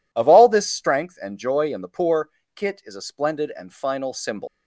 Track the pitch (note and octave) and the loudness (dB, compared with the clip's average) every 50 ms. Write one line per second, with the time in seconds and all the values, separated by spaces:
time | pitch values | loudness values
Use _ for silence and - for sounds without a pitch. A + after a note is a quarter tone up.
0 | _ _ _ A2+ A#2 C3+ E3 G#3 A#3+ A#3+ G#3+ G#3 G3+ - - - _ E3+ C#3 C#3 | _ _ _ 0 4 8 10 10 10 8 6 0 0 -2 -10 -4 _ 0 0 0
1 | E3 F3+ _ - F#2+ G2 G2+ G2 G#2+ B2+ C3+ D3 D3+ D3+ B2 G2 F#2 F2+ _ - | -2 -6 _ -12 -12 -12 -12 -8 -4 -2 -2 0 -2 -2 -4 -8 -10 -12 _ -4
2 | F3+ E3 E3 D#3 D3+ _ _ _ _ _ _ - G3+ G3+ G3 - _ - F#2+ G2 | 0 0 0 0 -2 _ _ _ _ _ _ -8 -8 -8 -8 -8 _ -18 -18 -16
3 | - - _ - C#3+ D3+ D#3 D3 D3+ C3 - - F#2 F#2 - - - C3+ C3+ C3+ | -16 -16 _ -4 -4 -4 -4 -4 -8 -8 -10 -16 -18 -20 -14 -8 -6 -6 -6 -4
4 | C3+ C3 B2 - - B2 A2 G2+ F2+ - _ _ _ | -6 -8 -10 -8 -10 -8 -8 -8 -12 -14 _ _ _